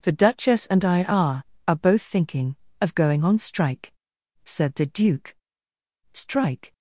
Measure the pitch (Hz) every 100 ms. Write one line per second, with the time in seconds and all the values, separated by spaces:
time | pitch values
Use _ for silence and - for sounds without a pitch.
0 | - 151 202 247 - 233 - 190 185 175
1 | 185 202 156 135 - - - 160 185 214
2 | - 196 165 139 131 139 - _ 160 -
3 | 156 147 170 214 - - 147 127 - _
4 | _ _ _ _ - - 147 - 147 -
5 | 214 139 - _ _ _ _ _ _ _
6 | _ - - - 165 127 - _